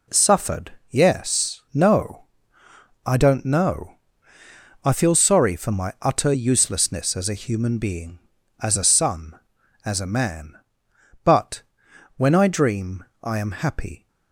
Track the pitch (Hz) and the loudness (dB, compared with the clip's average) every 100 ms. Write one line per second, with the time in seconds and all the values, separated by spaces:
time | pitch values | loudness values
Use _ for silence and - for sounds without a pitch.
0 | _ - - 202 - - 90 - _ 120 | _ 0 4 2 2 -8 -10 -20 _ 2
1 | 180 - - - - - _ 139 190 175 | 4 2 -4 -4 -4 -8 _ 2 4 4
2 | - - _ _ _ _ _ - _ _ | 0 -14 _ _ _ _ _ -20 _ _
3 | - 127 143 135 131 147 185 90 - _ | -2 4 4 4 0 0 0 -4 -10 _
4 | _ _ _ - - - - _ 139 131 | _ _ _ -20 -20 -20 -20 _ -2 2
5 | 170 170 - 196 113 85 - 98 92 - | 2 2 4 4 2 -2 -4 -4 -6 -4
6 | 131 - 147 143 117 127 - - - 101 | -4 -2 -2 0 0 2 0 0 -2 -2
7 | - 98 95 101 - 113 117 117 110 85 | -6 -6 -6 -8 -6 -2 -2 -2 -4 -6
8 | 85 87 _ _ _ _ 110 98 90 - | -12 -18 _ _ _ _ -4 0 2 2
9 | 156 82 80 - _ _ _ _ 107 95 | 0 -4 -12 -20 _ _ _ _ -6 -6
10 | 92 113 117 80 76 - _ _ _ _ | -4 -2 -4 -6 -16 -20 _ _ _ _
11 | _ - - 139 - - _ _ _ - | _ -2 4 4 2 -16 _ _ _ -20
12 | - - 131 175 196 175 135 101 92 92 | -20 -2 2 4 2 2 0 0 -6 -10
13 | - _ 117 110 104 92 - - - - | -14 _ -6 -4 -4 -4 -4 -4 -8 -12
14 | _ _ _ | _ _ _